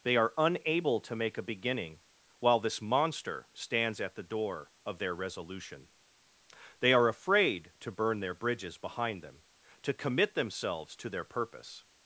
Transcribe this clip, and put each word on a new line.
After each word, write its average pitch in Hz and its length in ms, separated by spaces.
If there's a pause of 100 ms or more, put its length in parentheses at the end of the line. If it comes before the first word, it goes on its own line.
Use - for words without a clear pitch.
They 123 140
are 117 200
unable 160 640
to - 140
make 113 220
a 113 60
beginning 95 560 (400)
while 120 200
this 107 220
monster 113 720
stands 113 480
at 98 140
the 101 80
door 92 480 (120)
of 98 140
their 92 160
resolution. 87 760 (920)
They 127 120
are 123 160
afraid 135 640 (100)
to 117 100
burn 110 280
their 92 140
bridges 95 440
behind 101 460
them, 78 200 (400)
to 139 100
commit 147 400
themselves 95 640
to 120 120
their 92 160
purpose. - 580 (220)